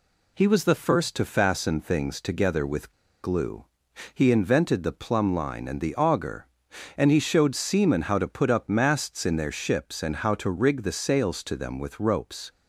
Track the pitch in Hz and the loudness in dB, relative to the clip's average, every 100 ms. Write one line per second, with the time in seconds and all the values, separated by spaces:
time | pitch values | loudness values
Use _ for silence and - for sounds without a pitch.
0 | _ _ _ - 202 208 175 160 - 170 | _ _ _ 0 4 4 4 0 2 0
1 | 165 - 107 - 98 90 - 78 - 85 | 0 -4 -2 2 2 2 0 -2 0 -2
2 | 69 71 - 85 95 80 71 73 - _ | -2 -6 -8 0 0 0 -2 -4 -6 _
3 | _ _ - 90 58 52 - _ _ - | _ _ -4 -2 -2 -8 -16 _ _ -20
4 | - - 131 117 92 135 175 110 80 - | -18 2 4 4 4 2 2 0 -2 -6
5 | - 113 104 87 71 58 64 71 80 - | -2 0 2 0 -4 -8 -8 -4 -4 0
6 | 160 131 76 53 - _ _ - - - | 0 0 -4 -10 -18 _ _ -20 -16 0
7 | 143 151 - 175 147 123 - 196 196 95 | 4 4 4 2 2 0 -2 2 4 2
8 | 82 101 90 - 131 113 - 107 135 151 | 0 0 -2 -2 0 0 0 2 2 0
9 | - - 92 80 76 - - 95 - - | -4 -4 -2 0 -2 -6 -2 -2 -2 -6
10 | 80 78 110 104 104 90 131 143 98 - | -6 -2 -2 0 -2 0 0 0 -4 -4
11 | - 139 104 - - 67 64 65 71 - | -2 0 0 -4 -8 -6 -6 -6 -8 -2
12 | 107 92 62 - - _ | 0 0 -4 -16 -18 _